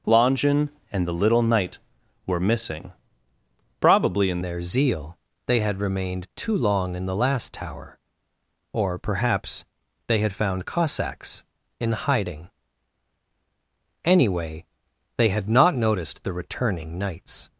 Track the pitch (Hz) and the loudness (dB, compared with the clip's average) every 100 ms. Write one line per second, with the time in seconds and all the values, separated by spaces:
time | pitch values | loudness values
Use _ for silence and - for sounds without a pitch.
0 | - 113 123 135 143 143 147 _ _ 98 | 6 6 6 2 2 2 0 _ _ -2
1 | 87 85 104 117 117 113 92 - _ _ | 0 2 4 4 4 2 0 -8 _ _
2 | _ _ - 90 92 113 - 78 87 - | _ _ -4 0 2 0 -2 -8 -10 -18
3 | _ _ _ _ _ _ _ _ 156 202 | _ _ _ _ _ _ _ _ 4 4
4 | 135 92 95 87 90 87 87 117 143 82 | 2 0 0 0 -4 -4 -2 0 0 -2
5 | 76 - _ _ - 123 107 98 101 95 | -6 -16 _ _ -2 0 0 -2 -2 -2
6 | 92 92 90 - - 208 107 101 92 90 | -2 -6 -8 -8 -4 0 2 0 -2 -4
7 | 92 92 127 131 - - 87 73 67 - | -2 -2 0 -2 -4 -8 -8 -10 -14 -20
8 | _ _ _ _ _ _ _ 117 95 90 | _ _ _ _ _ _ _ -2 -2 -2
9 | - 95 123 101 - - - _ _ _ | -2 -2 0 -2 -4 -12 -14 _ _ _
10 | - 110 104 - 104 92 - - 160 - | -2 0 0 -2 -2 -2 -4 -2 0 0
11 | 73 - - - _ _ _ _ 113 113 | -2 -6 -8 -8 _ _ _ _ -2 -2
12 | - 127 92 78 87 _ _ _ _ _ | 0 0 0 -8 -14 _ _ _ _ _
13 | _ _ _ _ _ _ _ _ _ _ | _ _ _ _ _ _ _ _ _ _
14 | 165 185 113 87 82 80 - _ _ _ | 4 4 4 2 -4 -8 -14 _ _ _
15 | _ - 113 104 101 117 165 139 113 101 | _ 0 2 2 2 4 4 4 0 0
16 | 82 - - 87 - - 120 87 80 85 | -4 -8 -6 -6 -8 -2 -2 -2 -4 -4
17 | 98 85 - - - | -4 -6 -10 -10 -10